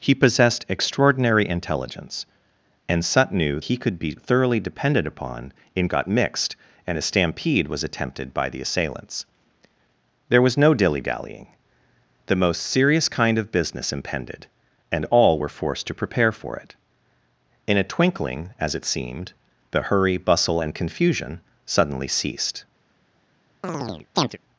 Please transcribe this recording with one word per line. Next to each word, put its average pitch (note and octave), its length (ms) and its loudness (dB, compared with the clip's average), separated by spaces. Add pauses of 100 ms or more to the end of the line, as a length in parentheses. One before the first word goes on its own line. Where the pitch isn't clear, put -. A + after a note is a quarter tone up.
He C#3 140 4
possessed A#2+ 520 4
extraordinary A#2+ 800 2
intelligence, E2 760 -4 (640)
and E2+ 160 0
Sut - 260 2
knew D#2 320 0
he B2 140 -2
could G2+ 220 -4
be D#2 180 -6
thoroughly B2 420 0
depended G2 460 -2
upon B1+ 480 -10 (220)
in F2+ 140 0
got C#2+ 200 0
mixed, G2+ 480 -2 (320)
and E2+ 100 -4
a D2+ 40 -2
stampede F2+ 680 0
was D2+ 160 -6
attempted C2+ 500 -8
by C2+ 160 -2
the C2 120 -8
assailants. - 640 -6 (1040)
There B2 120 6
was B2+ 160 4
no D3 180 6
dilly E2 260 2
dallying. A1+ 480 -8 (760)
The F#2 100 2
most F2+ 260 2
serious D3 460 2
kind A2+ 280 2
of G#2+ 140 -4
business - 400 -2
impended, - 560 -8 (460)
and D#2 140 0
all G2 340 6
were D2 100 -2
forced - 380 -6
to - 80 -8
prepare A2+ 360 0
for A#1 260 -10
it. - 180 -18 (920)
In G2+ 120 4
a F#2+ 60 2
twinkling, F2+ 680 -2 (100)
as D2+ 140 -2
it - 100 -6
seemed, C2 480 -6 (380)
the D2+ 120 0
hurry, F#2+ 360 2
bustle, E2+ 420 2
and D#2 140 -4
confusion F2 680 -2 (240)
suddenly C#2 440 0
ceased. - 580 -6 (1900)